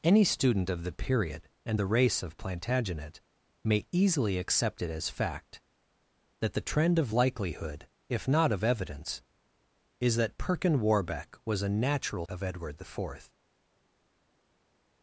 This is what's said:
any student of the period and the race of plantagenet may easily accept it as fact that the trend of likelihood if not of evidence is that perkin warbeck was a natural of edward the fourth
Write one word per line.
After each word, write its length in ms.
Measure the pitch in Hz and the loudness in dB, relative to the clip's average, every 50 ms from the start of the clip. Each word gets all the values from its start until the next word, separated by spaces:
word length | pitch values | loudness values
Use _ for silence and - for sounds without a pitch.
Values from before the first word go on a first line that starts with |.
| - | 4
any 200 | 170 196 220 202 | 6 6 6 6
student 480 | - - - 139 131 113 98 92 87 | 4 2 2 2 2 4 2 0 0
of 120 | 90 85 82 | -2 -2 -4
the 80 | 87 | -6
period 560 | 78 - - - 131 120 92 78 76 80 - - _ _ _ | -6 -4 -2 0 0 0 0 -2 -4 -10 -12 -18 _ _ _
and 160 | 110 113 | -4 -2
the 120 | 107 101 | 0 0
race 340 | 95 107 120 131 117 - - | 2 2 4 4 2 2 -2
of 160 | - 85 - | -6 -8 -10
plantagenet 840 | - - 98 90 87 - - 127 131 120 98 85 76 73 78 - - _ _ _ _ _ _ _ _ _ | -8 -6 -6 -6 -4 -2 -2 -2 0 0 -2 -4 -6 -8 -10 -14 -18 _ _ _ _ _ _ _ _ _
may 240 | 110 107 107 - _ | 2 2 2 0 _
easily 460 | - 175 196 196 170 147 117 104 95 | 2 2 4 4 2 2 0 0 0
accept 460 | 90 90 - - - 123 107 - - 90 | -2 -2 0 0 0 0 0 -2 -4 -6
it 80 | 80 | -4
as 180 | 80 80 - - | -4 -4 -6 -8
fact 500 | - - 113 87 73 73 _ _ - - _ _ _ _ _ _ _ _ _ _ _ _ _ _ _ _ | -4 -2 -2 -2 -2 -8 _ _ -20 -20 _ _ _ _ _ _ _ _ _ _ _ _ _ _ _ _
that 140 | 113 104 - | -4 -2 -2
the 80 | 107 | -4
trend 380 | - - - 147 156 175 175 165 | -4 -2 0 2 2 4 4 2
of 160 | 151 110 107 | 2 2 2
likelihood 760 | 120 127 131 - - 101 87 73 - 82 78 76 73 - _ _ _ _ _ | 2 2 2 0 -2 -4 -4 -4 -6 -8 -8 -8 -10 -14 _ _ _ _ _
if 180 | 123 110 - | -6 -2 0
not 240 | 127 139 160 165 139 | 2 2 4 4 2
of 120 | 110 90 98 | 2 2 2
evidence 580 | 117 123 107 - - - 73 71 - - - _ _ _ _ _ _ _ _ _ _ _ _ _ _ _ _ | 0 0 0 -2 -6 -8 -10 -8 -10 -10 -10 _ _ _ _ _ _ _ _ _ _ _ _ _ _ _ _
is 160 | 123 123 113 | 0 0 2
that 200 | 117 113 110 - | 2 0 0 -2
perkin 440 | - - - 180 165 - 175 156 131 | -4 -2 -2 -2 2 2 2 2 4
warbeck 560 | 107 107 107 104 90 82 80 80 - _ - - _ | 4 4 4 4 2 0 -4 -6 -8 _ -20 -10 _
was 160 | 113 107 92 | -4 -2 0
a 80 | 101 98 | 0 0
natural 560 | 101 107 117 139 147 143 - - - 92 85 - | 0 0 0 0 -2 -2 -4 -6 -6 -6 -6 -6
of 140 | - 87 90 | -6 -4 -4
edward 340 | - - 90 85 76 73 | -4 -4 -4 -8 -8 -8
the 80 | - - | -10 -14
fourth 460 | - - - 98 82 - - - - _ _ _ _ _ _ _ _ _ _ _ _ _ _ _ _ _ _ _ _ _ _ _ _ _ _ _ _ _ _ _ _ _ _ | -10 -6 -6 -6 -6 -8 -12 -16 -20 _ _ _ _ _ _ _ _ _ _ _ _ _ _ _ _ _ _ _ _ _ _ _ _ _ _ _ _ _ _ _ _ _ _